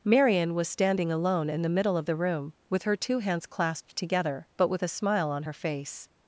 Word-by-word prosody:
Marion 210 -8 +5
was 170 -1 0
standing 190 -2 +1
alone 165 0 +1
in 155 +1 -2
the 165 - 0
middle 190 +2 +2
of 160 -3 -2
the 165 - +1
room, 160 -3 -2 0.2
with 190 -2 0
her 210 -1 +2
two 255 +5 -1
hands 175 -7 -2
clasped 165 -2 -3
together, 165 -6 -1
but 180 - +5
with 185 0 -3
a 180 - 0
smile 200 -2 0
on 145 0 -3
her 155 0 -7
face. 145 -2 -6
170 Hz, 220 wpm, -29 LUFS, 160-190 Hz, 0.2 s, Marion